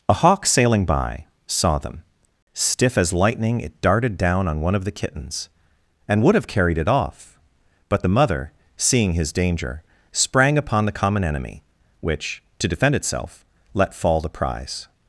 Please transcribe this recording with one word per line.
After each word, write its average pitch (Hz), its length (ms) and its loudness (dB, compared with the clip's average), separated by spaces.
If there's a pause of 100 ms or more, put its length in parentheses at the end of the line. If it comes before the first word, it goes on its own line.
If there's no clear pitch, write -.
A 107 60 4
hawk 185 320 4
sailing 117 400 4
by, 65 400 -2 (220)
saw 78 320 0
them: 71 240 -12 (500)
stiff - 440 0
as 92 160 2
lightning 110 460 0
it - 220 -10
darted 104 360 2
down 92 300 0
on 76 140 -2
one 90 140 0
of 95 100 -4
the 101 60 -4
kittens, - 580 -10 (580)
and 107 140 2
would 170 140 6
have 202 120 0
carried 87 300 0
it 80 100 -2
off, - 520 -4 (500)
but 101 140 0
the 95 60 0
mother, 92 440 2 (240)
seeing 107 380 2
his 82 180 -2
danger, 85 500 -2 (300)
sprang 139 460 2
upon 110 280 0
the 104 60 0
common 101 320 0
enemy, 65 400 -6 (360)
which, - 420 -6 (160)
to 104 100 -2
defend 127 280 0
itself, - 460 -6 (320)
let 95 200 0
fall 82 260 0
the 78 80 -6
prize. - 640 -8 (180)